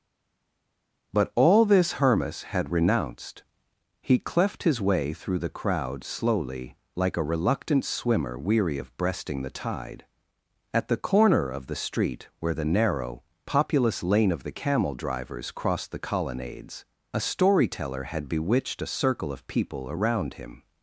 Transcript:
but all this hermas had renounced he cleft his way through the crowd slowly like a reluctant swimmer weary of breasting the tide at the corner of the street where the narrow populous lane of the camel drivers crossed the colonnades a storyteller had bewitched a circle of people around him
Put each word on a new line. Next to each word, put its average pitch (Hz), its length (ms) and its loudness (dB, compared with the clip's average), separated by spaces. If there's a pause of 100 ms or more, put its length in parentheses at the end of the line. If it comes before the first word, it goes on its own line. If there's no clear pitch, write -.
(1120)
but 104 220 2
all 180 300 6
this 196 280 4
hermas 95 500 2
had 85 280 -2
renounced 85 720 0 (580)
he 127 160 2
cleft - 460 -2
his 131 180 0
way 85 320 0
through 90 260 -4
the 80 100 -2
crowd 69 560 -4
slowly 65 720 -4 (180)
like 92 220 0
a 78 160 0
reluctant 123 500 0
swimmer 71 560 -2
weary 85 400 0
of 69 200 -8
breasting 87 440 -4
the 65 100 -6
tide 60 540 -8 (680)
at 117 180 0
the 117 80 2
corner 175 520 4
of 65 180 -8
the 76 80 -4
street 76 540 -2 (100)
where 82 160 0
the 78 100 -2
narrow 78 580 0 (240)
populous 135 560 0
lane 101 280 4
of 73 120 -2
the 73 80 -6
camel 107 420 -2
drivers 64 580 -6
crossed - 400 -4
the - 80 -8
colonnades 64 840 -6 (260)
a 113 100 -2
storyteller 90 840 0
had 76 240 -6
bewitched 82 540 0
a 80 40 -4
circle 117 460 -2
of - 140 -12
people 67 420 -4
around 92 460 -2
him 58 280 -14 (200)